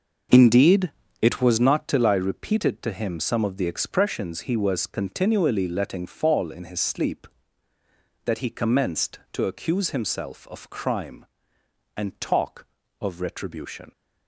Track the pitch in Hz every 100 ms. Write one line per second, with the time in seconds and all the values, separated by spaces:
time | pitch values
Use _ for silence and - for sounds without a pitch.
0 | _ _ _ 127 123 123 151 190 185 _
1 | _ _ 117 - 127 113 127 151 - 139
2 | 113 101 95 - - 208 143 107 117 95
3 | 104 85 - 117 104 95 87 - - -
4 | 202 - 90 82 - 113 101 95 - -
5 | 98 - 196 220 156 107 90 90 98 92
6 | 87 - 156 131 85 76 90 90 - -
7 | 139 80 - _ _ _ _ _ _ _
8 | _ _ - 113 123 - 113 131 117 80
9 | - - _ - 104 - - 185 190 131
10 | 107 - 73 - - - - - 131 110
11 | 78 64 - _ _ _ _ _ _ -
12 | 101 - - 156 78 - - _ _ _
13 | 104 85 90 - 92 80 71 - - _
14 | _ _